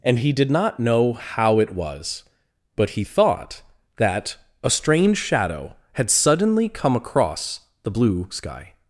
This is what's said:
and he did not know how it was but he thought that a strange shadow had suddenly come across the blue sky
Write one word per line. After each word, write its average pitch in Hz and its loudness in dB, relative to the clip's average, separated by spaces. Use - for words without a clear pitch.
and 127 2
he 143 0
did 135 2
not 185 0
know 117 2
how 110 2
it 110 2
was 78 -8
but 104 0
he 107 -6
thought - 0
that 101 -2
a 123 0
strange 185 2
shadow 82 -4
had 113 -2
suddenly 220 2
come 135 0
across - -2
the 113 -4
blue 98 0
sky 71 -14